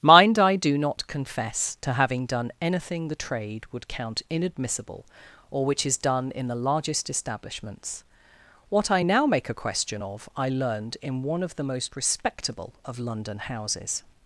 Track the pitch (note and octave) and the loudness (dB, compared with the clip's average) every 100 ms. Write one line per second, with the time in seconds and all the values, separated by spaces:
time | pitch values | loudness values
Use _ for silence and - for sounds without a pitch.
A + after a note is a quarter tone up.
0 | D3+ E3+ G#3 A3 F#3+ F#3+ D#3 C#3+ D3 - | 12 12 12 6 4 4 2 2 0 -2
1 | - D3 C3+ - A2 - - - - B2+ | -6 -6 -4 -4 -4 -4 -4 -4 -4 2
2 | C3+ B2+ B2 A#2+ A#2+ - E3+ F3+ - E3+ | 2 2 -2 -2 -4 -2 -2 -2 -2 -6
3 | D#3+ D#3 - A#2+ G#2+ A2 - B2 - - | -4 -6 -4 -6 -4 -8 -8 -10 -8 -8
4 | A#2 A2+ - E3 E3+ D3 B2+ - - - | -6 -8 -4 -2 -2 -2 -4 -4 -8 -14
5 | - - - - _ C#3 C3+ C#3+ C#3 B2+ | -16 -20 -20 -20 _ -2 0 0 0 0
6 | C#3 C3 C3 - B2+ A#2+ B2+ D#3 D3+ D3+ | 2 0 -2 -4 -4 -2 0 0 0 -4
7 | - B2 - G#2+ F#2+ - G#2+ G2 - - | -2 -6 -4 -8 -8 -10 -10 -10 -10 -12
8 | _ _ _ - - - _ G3+ - F#3+ | _ _ _ -20 -20 -20 _ 0 4 2
9 | F3 A3 D4 D3+ - A2+ A2 F#2+ - G#2 | 4 4 4 2 0 -6 -4 -4 -4 -6
10 | G2+ G2+ - - C3 C3 C3 G#2+ A2 - | -8 -10 -10 -4 -2 0 -2 -2 -6 -8
11 | C#3 C3 C3+ E3+ F3+ - C#3 B2+ - - | -6 -4 -2 -2 -4 -4 -4 -4 -6 -4
12 | - - - - - - F2 - - A#2+ | -2 -2 -4 -4 -8 -8 -12 -12 -12 -8
13 | A#2+ A2 G#2+ G#2 - A#2+ G#2+ - F#2+ - | -6 -6 -6 -8 -8 -8 -6 -8 -6 -10
14 | - _ | -10 _